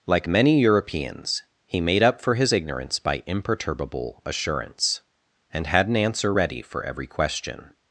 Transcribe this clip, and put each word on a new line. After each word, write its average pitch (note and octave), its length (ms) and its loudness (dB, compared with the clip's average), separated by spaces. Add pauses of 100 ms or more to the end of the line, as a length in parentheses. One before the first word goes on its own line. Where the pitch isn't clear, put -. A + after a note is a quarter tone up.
Like F2 220 2
many C3 340 4
Europeans, G2+ 800 0 (240)
he F2+ 140 -2
made F#2 240 4
up A#2+ 160 2
for A#2+ 140 0
his B2 180 2
ignorance C#2+ 480 -4
by D2 260 -2
imperturbable D2 960 -4
assurance, - 760 -4 (520)
and D#2+ 140 -4
had F#2 220 4
an A#2 80 2
answer G#2+ 360 0
ready F#2+ 300 0
for - 240 -10
every C2+ 220 -8
question. - 680 -6 (180)